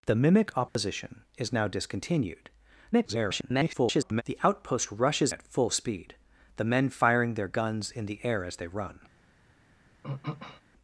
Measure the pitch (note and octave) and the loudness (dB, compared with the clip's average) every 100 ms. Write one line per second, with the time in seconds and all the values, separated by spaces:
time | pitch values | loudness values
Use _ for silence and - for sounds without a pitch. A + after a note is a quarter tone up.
0 | - A2 C#3+ G3+ G#3 - B2 A2+ G2+ - | 2 4 6 6 4 -2 -2 -4 -4 -6
1 | - - _ - A#2+ A2+ G#2 F#2+ - G2 | -12 -18 _ -10 -2 0 0 -2 -6 -8
2 | - E3+ F#2+ D2 - _ _ - - A#3+ | -2 0 0 -6 -20 _ _ -20 0 0
3 | A3+ A#2 G#2 - - B2+ D#3 - A#2 D#3+ | 0 -2 -2 -2 -2 0 0 2 2 2
4 | - A2 - - F3+ G3+ - B2 - G#2+ | 0 -2 -2 0 0 0 -4 -4 -4 0
5 | C3 D3+ C#3 E2+ - - A2+ - B2+ F#2+ | 0 2 -2 -2 -6 -2 0 0 -4 -6
6 | - - _ _ _ - A2 B2+ C3+ - | -10 -20 _ _ _ -4 0 2 2 4
7 | A#2+ A#2+ A#2+ A2+ F#2+ - A2+ A2 G2+ B2 | 4 6 2 -2 -2 -2 -2 -2 -6 -8
8 | G#2 G#2 B2 G#2+ F2+ - E2+ G2 F2+ D#2 | -8 -4 -2 -2 -4 -8 -8 -6 -8 -12
9 | - _ _ _ _ _ _ _ _ _ | -20 _ _ _ _ _ _ _ _ _
10 | D3 C3+ - - - - _ _ | -10 -8 -8 -10 -14 -20 _ _